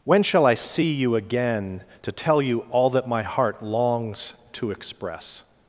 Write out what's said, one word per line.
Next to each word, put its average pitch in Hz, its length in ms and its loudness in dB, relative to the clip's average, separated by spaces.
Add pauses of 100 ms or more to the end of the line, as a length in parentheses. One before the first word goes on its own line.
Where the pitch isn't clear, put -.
When 190 200 4
shall 165 240 4
I 120 80 6
see 165 400 0
you 127 220 2
again 104 680 -2 (200)
to 104 80 -6
tell 151 300 2
you 120 180 0 (100)
all 127 220 4
that 127 160 0
my 117 140 -2
heart 107 400 -2
longs 113 720 -2 (200)
to 110 180 -6
express? - 720 -10 (240)